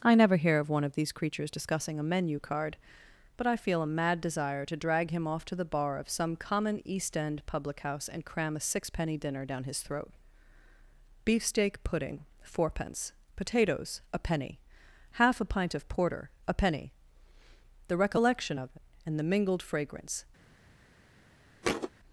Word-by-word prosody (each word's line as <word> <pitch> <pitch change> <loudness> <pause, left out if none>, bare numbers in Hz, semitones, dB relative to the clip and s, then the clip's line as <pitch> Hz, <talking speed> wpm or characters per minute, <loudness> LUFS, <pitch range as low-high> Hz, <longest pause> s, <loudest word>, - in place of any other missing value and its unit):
I 235 -1 +10
never 215 -4 +10
hear 160 -2 +6
of 150 +1 -2
one 150 -1 +3
of 145 -1 -2
these 155 -1 +1
creatures 150 -2 -3
discussing 160 0 -2
a - - -2
menu 165 -2 +1
card 150 +1 -3 0.6
but 245 - -1
I 240 - +5
feel 190 -7 +1
a 155 - 0
mad 165 +2 +2
desire 145 -4 -1
to 165 - -5
drag 165 +1 +1
him 170 -1 -1
off 160 +1 -3
to 190 - -6
the 180 0 -2
bar 145 -3 -1
of - - -8
some 165 -1 0
common 210 +4 0
east 185 -2 -2
end 150 -1 -2
public 145 -2 -5
house 145 0 -4
and 165 -3 -9
cram 155 -2 -2
a - - -7
sixpenny 165 -4 -1
dinner 140 -2 -4
down 135 -1 -5
his 135 +1 -3
throat 145 +1 -5 1.1
beefsteak 220 -2 +3
pudding, - - -4 0.2
fourpence; - - -2 0.2
potatoes, 220 +3 +2
a - - -1
penny; - - -3 0.5
half 240 0 +6
a - - +2
pint 185 -4 -1
of 150 - -5
porter, 175 - -1 0.2
a - - +2
penny. - - +1 0.9
The 175 0 0
recollection 205 - +4
of 130 -1 -8
it 155 - -21 0.2
(and 155 -1 -1
the 150 - 0
mingled 190 -1 +3
fragrance 150 -3 -4
160 Hz, 165 wpm, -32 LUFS, 150-190 Hz, 1.1 s, I